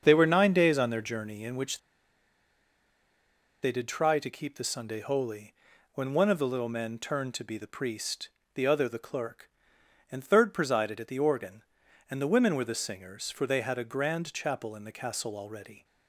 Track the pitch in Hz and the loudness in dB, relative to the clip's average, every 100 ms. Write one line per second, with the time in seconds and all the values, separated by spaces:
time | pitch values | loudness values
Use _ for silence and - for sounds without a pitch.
0 | - 156 160 175 202 180 170 143 120 113 | 8 8 8 6 6 6 6 4 2 -2
1 | 107 117 107 104 110 127 135 - _ _ | -4 -6 -6 -10 -8 -6 -6 -8 _ _
2 | _ _ _ _ _ _ _ _ _ _ | _ _ _ _ _ _ _ _ _ _
3 | _ _ _ _ _ _ 135 123 120 - | _ _ _ _ _ _ -2 -2 -6 0
4 | 160 151 139 - 147 - 185 131 110 110 | 2 2 -2 -10 -12 -8 -8 -6 -8 -10
5 | - 139 123 107 104 _ _ _ _ - | -2 -2 -2 -8 -14 _ _ _ _ -8
6 | 131 143 208 180 135 127 117 117 113 113 | -2 2 2 2 0 0 -4 -4 -6 -8
7 | - 143 131 - 113 110 107 - 127 107 | -6 -4 -4 -8 -8 -10 -10 -6 -6 -6
8 | - - - _ _ - 131 147 123 113 | -8 -8 -12 _ _ -2 2 2 0 -4
9 | - 135 113 - - _ _ _ _ _ | -6 -6 -6 -10 -20 _ _ _ _ _
10 | _ 131 - 208 226 - 143 117 107 107 | _ -12 4 6 6 0 0 2 0 -4
11 | 113 131 151 131 95 104 _ _ _ _ | -8 0 0 0 -6 -14 _ _ _ _
12 | _ 135 143 233 233 139 117 113 - 95 | _ -4 2 4 4 2 -2 -4 -6 -10
13 | 92 98 - - 131 131 120 123 117 131 | -14 -12 -12 -4 0 0 0 -4 -4 -2
14 | 143 165 170 - 151 131 113 107 107 - | -2 -2 -6 -6 -4 -4 -8 -10 -14 -8
15 | 123 - 117 104 104 107 101 107 _ _ | -8 -6 -8 -8 -12 -14 -16 -20 _ _